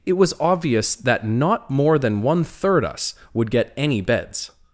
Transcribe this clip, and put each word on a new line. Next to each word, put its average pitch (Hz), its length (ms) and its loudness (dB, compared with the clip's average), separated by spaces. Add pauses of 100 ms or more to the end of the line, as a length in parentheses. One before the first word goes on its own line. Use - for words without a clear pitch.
It 185 80 0
was 180 260 2
obvious 160 560 0
that 120 300 -2
not 131 440 0
more 147 300 2
than 107 220 0
one 156 220 0
third 185 400 0
us - 300 -8 (200)
would 113 180 0
get 117 260 0
any 135 260 -2
beds. - 500 -4 (220)